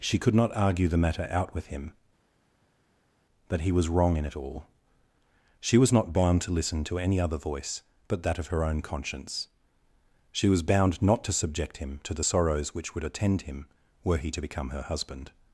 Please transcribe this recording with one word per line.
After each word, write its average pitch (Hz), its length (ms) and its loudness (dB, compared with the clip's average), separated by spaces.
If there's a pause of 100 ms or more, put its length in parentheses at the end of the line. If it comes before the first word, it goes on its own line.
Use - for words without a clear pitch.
She - 180 0
could 110 160 2
not 117 200 4
argue 95 320 2
the 85 100 2
matter 85 320 0
out 90 240 -2
with 85 140 -6
him, 71 260 -10 (1500)
that 82 140 -2
he 90 100 0
was 87 160 2
wrong 87 300 2
in 76 80 -2
it 73 100 -10
all. 67 300 -10 (960)
She - 160 2
was 127 140 8
not 101 220 4
bound 90 300 6
to 90 100 -4
listen 80 300 -2
to 87 160 -4
any 92 200 2
other 80 180 0
voice 73 440 -8 (260)
but 87 160 -4
that 82 140 0
of 80 120 -6
her 82 140 0
own 78 180 0
conscience. - 680 -10 (840)
She - 180 2
was 92 120 4
bound 95 400 2
not 107 220 4
to 92 100 -4
subject 76 440 -4
him 69 260 -10
to - 100 -10
the 78 120 -4
sorrows 78 520 0
which 82 200 -10
would 80 100 -6
attend 98 380 0
him 69 260 -12 (340)
were 85 160 0
he 76 140 -4
to - 100 -6
become 73 300 -8
her 69 140 -8
husband. 67 480 -8 (220)